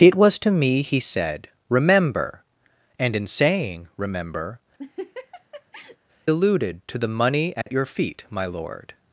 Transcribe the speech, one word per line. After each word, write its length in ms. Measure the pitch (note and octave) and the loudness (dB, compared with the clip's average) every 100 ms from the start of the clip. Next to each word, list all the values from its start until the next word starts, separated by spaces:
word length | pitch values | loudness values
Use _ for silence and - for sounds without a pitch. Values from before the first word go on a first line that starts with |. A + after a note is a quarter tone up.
it 140 | F3 | 8
was 240 | F#3 G#3 - | 8 4 4
to 100 | G#3+ | 0
me 320 | F#3 C3+ C3 | 2 2 0
he 180 | C#3+ C3+ | 0 -2
said, 480 | - G2+ E2 D2+ - _ _ | 0 -2 -2 -6 -14 _ _
'REMEMBER!' 760 | B2 D#3+ G3 E3 F#2+ - - _ _ _ _ _ - | 2 4 4 2 -2 -6 -8 _ _ _ _ _ -4
and 180 | B2+ | -2
in 120 | G#2+ G2+ | -2 -2
saying, 600 | - D3 G3 A#2 E2+ F2 - | 2 2 0 -6 -10 -16 -8
'Remember!' 600 | G2+ F#2 E2+ D#2+ E2 A#2+ _ _ C#4 - F#4+ B4+ B4+ F5+ _ D5 _ - - - _ _ - | -6 -4 -6 -8 -8 -12 _ _ -16 -14 -14 -14 -18 -20 _ -20 _ -20 -20 -20 _ _ -2
alluded 600 | D#3+ G3 F#3+ G#2 E2+ - | 0 2 0 -2 -6 -12
to 120 | B2 | -6
the 100 | A#2 | -4
money 480 | A2 A#2+ C#3+ E3 - | 0 0 0 -4 -6
at 160 | - | -4
your 140 | C3 C3+ | -4 -4
feet, 380 | - A#2+ - - | -4 -6 -6 -10
my 160 | G2+ | -6
lord." 480 | F#2 F2 D#2+ G1+ - - _ | -6 -6 -10 -12 -18 -20 _